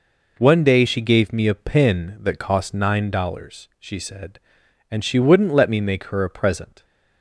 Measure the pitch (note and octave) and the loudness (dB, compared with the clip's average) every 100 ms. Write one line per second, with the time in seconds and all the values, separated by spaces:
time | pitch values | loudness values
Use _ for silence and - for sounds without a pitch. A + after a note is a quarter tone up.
0 | _ _ _ _ B2 E3+ C#3+ B2+ B2 - | _ _ _ _ 4 4 4 4 2 -2
1 | A2+ A2+ A2 A2+ G#2+ G2+ - D3+ C3+ F2+ | 2 2 2 0 -2 -2 -2 2 2 0
2 | E2+ G#2+ G2+ - - G2 - G2+ G2+ G#2 | -6 -6 -6 -6 -2 -4 -2 -4 -2 -2
3 | G#2 G2 F2+ F#2 - - - _ - G2 | -2 -4 -6 -8 -16 -20 -20 _ -12 -12
4 | - G2+ F#2+ - _ _ _ _ _ A2 | -12 -14 -16 -18 _ _ _ _ _ -8
5 | - B2+ C3 F#3+ G#3 C#3+ A#2 A2 G2+ F#2+ | -2 0 4 4 4 2 2 0 -2 -6
6 | - G2 F#2 - G2+ F2+ - _ _ _ | -6 -6 -6 -2 -2 -2 -12 _ _ _
7 | _ _ | _ _